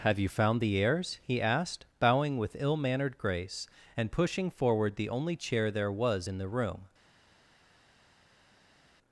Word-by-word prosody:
"Have 110 -2 +4
you 100 -2 0
found 110 +3 +2
the 100 -3 +2
heirs?" 165 - +1
he 125 -2 0
asked, 150 +11 0 0.2
bowing 130 +3 +5
with 105 -2 -3
ill 150 +1 +1
mannered 135 -1 -1
grace, 95 -3 -4 0.3
and 115 -2 -1
pushing 175 +2 0
forward 110 -7 +2
the 105 0 -3
only 150 +9 -2
chair 110 -8 0
there 100 -1 -1
was 100 -3 0
in 95 -1 -6
the 95 0 -5
room. 100 -5 -3
115 Hz, 150 wpm, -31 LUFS, 105-140 Hz, 0.3 s, bowing